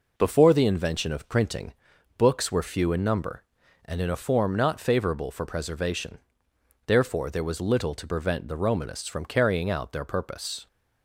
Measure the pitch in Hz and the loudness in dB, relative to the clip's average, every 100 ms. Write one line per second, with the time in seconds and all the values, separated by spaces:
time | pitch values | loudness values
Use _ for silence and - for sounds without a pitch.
0 | _ _ 95 - 160 147 131 90 82 82 | _ _ 2 8 8 8 4 2 0 -2
1 | - 73 - 117 107 62 50 - _ _ | -2 -4 -2 0 0 -4 -10 -16 _ _
2 | _ - 120 - - 90 - 95 87 85 | _ 4 4 4 -2 -2 -2 0 0 2
3 | 101 107 78 - _ _ _ _ - 85 | 0 0 -4 -10 _ _ _ _ -8 -4
4 | 90 87 - 127 98 98 139 - - 123 | -2 -2 0 2 2 2 0 0 0 2
5 | 101 73 71 - 82 82 80 80 87 87 | 2 -4 -6 -8 -6 -6 -6 -4 -4 -4
6 | - - _ _ _ _ _ _ - 113 | -8 -16 _ _ _ _ _ _ 2 2
7 | 127 80 69 85 80 80 92 123 78 73 | 2 -2 -4 -4 -4 -4 0 0 0 -6
8 | 76 85 85 85 - 78 104 104 64 - | -6 -2 -2 -4 -6 -2 0 0 -4 -10
9 | - 82 85 127 120 90 92 82 64 76 | -8 -8 -2 2 2 2 0 -4 -4 -8
10 | 71 90 - - - - - _ _ _ | -4 -6 -6 -12 -10 -12 -14 _ _ _